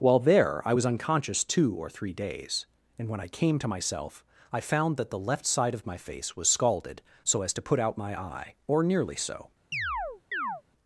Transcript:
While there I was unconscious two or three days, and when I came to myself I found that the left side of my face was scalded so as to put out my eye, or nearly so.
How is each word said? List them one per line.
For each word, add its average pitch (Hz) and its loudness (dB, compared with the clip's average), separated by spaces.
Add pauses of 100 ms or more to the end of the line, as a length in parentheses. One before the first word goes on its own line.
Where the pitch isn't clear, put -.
While 127 8
there 120 4
I 117 4
was 120 4
unconscious 123 0
two 131 2
or 80 -6
three 98 -8
days, 90 -6 (320)
and 113 -6
when 107 -4
I 87 -8
came 156 2
to 131 -2
myself 87 -4 (260)
I 117 -2
found 156 2
that 120 -4
the 104 -4
left 113 -2
side 123 2
of 107 -8
my 90 -6
face - -10
was 87 0
scalded 87 0 (240)
so 110 0
as 92 -2
to 117 -2
put 131 2
out 110 -2
my 101 -6
eye, 78 -10 (100)
or 151 2
nearly 165 0
so. - -8 (1400)